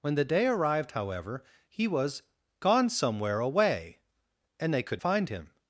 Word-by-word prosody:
When 145 0 -1
the 145 0 +2
day 165 - +3
arrived, 155 -11 +1
however, 100 +5 -6 0.3
he 220 +2 -1
was 135 -5 -2 0.4
"gone 235 +5 +5
somewhere 105 - 0
away," 130 - +1 0.6
and 160 -1 -1
they 130 - +2
could - - -7
find 190 +1 +1
him. 90 - -10
145 Hz, 160 wpm, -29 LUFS, -, 0.6 s, gone